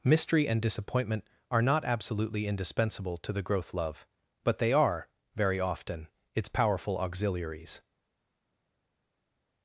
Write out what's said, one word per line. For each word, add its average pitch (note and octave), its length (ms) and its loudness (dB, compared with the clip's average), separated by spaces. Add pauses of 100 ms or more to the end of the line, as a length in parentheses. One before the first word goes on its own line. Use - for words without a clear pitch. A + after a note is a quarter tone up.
Mystery D3+ 440 4
and A2+ 140 2
disappointment A2 640 -2 (260)
are A#2 100 4
not C#3 240 2
absolutely G#2+ 640 -2
indispensable F#2+ 680 -2
to - 140 -6
the G2 120 -2
growth F#2+ 300 -2
love, E2 340 -4 (360)
but A#2 140 2
they A#2 160 2
are, A2 340 2 (280)
very G2 240 2
often, F2 480 -4 (260)
its - 160 -2
powerful G2+ 480 0
auxiliaries. F2 840 -4 (1800)